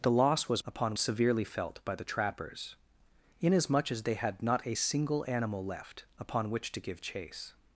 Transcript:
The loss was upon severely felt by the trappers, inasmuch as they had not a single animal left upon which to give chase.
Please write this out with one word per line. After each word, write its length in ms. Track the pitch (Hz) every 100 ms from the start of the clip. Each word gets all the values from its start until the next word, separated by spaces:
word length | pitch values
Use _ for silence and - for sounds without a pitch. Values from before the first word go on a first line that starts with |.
The 100 | 127
loss 380 | 120 131 151 -
was 140 | 117
upon 320 | - - 113 107
severely 480 | - 107 120 117
felt 400 | 101 - 87 -
by 100 | -
the 100 | 92
trappers, 720 | 90 - 104 92 80 - - - _ _ _ _ _ _
inasmuch 500 | 170 185 156 139 147
as 140 | 117
they 100 | 110
had 280 | 110 113 98
not 240 | 117 123 123
a 80 |
single 520 | 113 - 143 147 147 131
animal 380 | 123 113 101
left 400 | 95 90 - - - -
upon 320 | 117 120 107
which 220 | 113 -
to 80 | -
give 200 | 95 87
chase. 540 | - 98 85 - - _ _